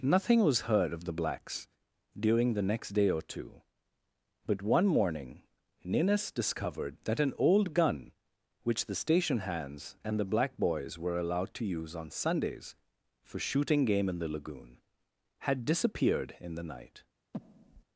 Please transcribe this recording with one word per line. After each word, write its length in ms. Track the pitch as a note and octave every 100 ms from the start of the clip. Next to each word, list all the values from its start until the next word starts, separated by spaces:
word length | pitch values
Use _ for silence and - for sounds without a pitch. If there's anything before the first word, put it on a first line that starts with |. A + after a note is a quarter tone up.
Nothing 400 | C3 F#3 - A#3
was 180 | F#3+ B2
heard 320 | - G#2+ E2+
of 120 | D#2+
the 80 | F2
Blacks 540 | E2 D#2+ C#2 - - - _ _ _ _ G#2+
during 360 | G#2+ A#2 B2
the 80 | G#2
next 300 | G2 A2+ -
day 180 | G#2 G2+
or 100 | E2
two, 400 | - F2 A#1 - _ _ _ _ _ _ _ _ -
but 160 | G2
one 240 | G2+ C3+ G3+
morning 560 | C#3+ F#2+ D#2 C2 D2 _ _ _ _
Ninnis 480 | F2+ G#2+ F#3 G3+ -
discovered 680 | - - - G2 D2+ C#2+ C#2+
that 160 | - A2+
an 160 | C#3+ -
old 380 | C#3 G3+ F3+
gun, 340 | D#3 D#3 D2 A#1 _ _ _ _ _
which 240 | A#2 A2+ -
the 100 | G2
station 420 | - E3+ E3+ A#2+
hands 580 | F#2+ E2+ C#2 C#2+ - -
and 160 | G#2+ G#2+
the 60 |
black 320 | G2 G#2+ C3+ -
boys 400 | F#2 D#2 C#2 E2
were 220 | F2 F2
allowed 340 | E2+ F2 F#2+
to 120 | -
use 300 | G#2 E2 D#2+
on 140 | E2 D#2+
Sundays 680 | - D#3+ F3 F#2 A#1 - - _ _ _ _
for 160 | _ F#2+
shooting 480 | - C#3 C#3+ D3
game 240 | B2 G2+ F#2+
in 80 | F2
the 100 | D#2+
lagoon, 520 | D#2 D2 C2+ A#1+ B1 _ _ _ _ _ _
had 200 | - C3+
disappeared 720 | A#2+ E3+ G#3+ - A#2+ D#2 C2+ -
in 160 | F2
the 80 | E2
night. 400 | E2+ B1+ A#1+ - _ _ _ - - - - - _